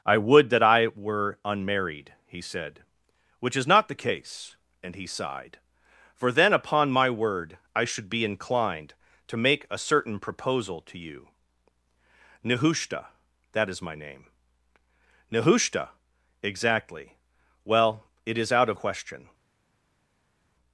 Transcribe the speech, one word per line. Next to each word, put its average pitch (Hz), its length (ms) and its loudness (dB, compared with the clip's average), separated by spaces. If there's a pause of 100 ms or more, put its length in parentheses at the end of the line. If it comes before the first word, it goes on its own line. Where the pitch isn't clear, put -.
"I 104 120 6
would 123 320 6
that 113 140 4
I 113 240 6
were 104 580 -4
unmarried," 98 680 -4 (100)
he 87 160 -14
said, 80 420 -12 (560)
"which 120 160 -4
is 131 120 -2
not 208 200 4
the 139 140 -12
case," - 540 -8 (260)
and 90 140 -12
he 95 100 -12
sighed; 67 540 -12 (560)
"for 123 160 -2
then, 170 220 6
upon 147 380 2
my 127 200 4
word, 98 480 -4 (160)
I 113 100 2
should 113 240 -10
be 113 160 -2
inclined 101 680 -4 (320)
to 120 100 -8
make 135 320 0
a 101 80 -6
certain 117 420 -2
proposal 98 640 -6
to - 160 -20
you," 73 320 -16 (1120)
"Nehushta, 123 680 -2 (420)
that 107 180 0
is 90 100 -10
my 85 140 -10
name," 73 320 -16 (1040)
"Nehushta, 113 600 2 (520)
exactly. 101 760 -4 (460)
Well, 110 440 2 (180)
it 113 140 -4
is 113 120 -2
out 120 180 4
of 101 100 -4
question." - 560 -8 (1500)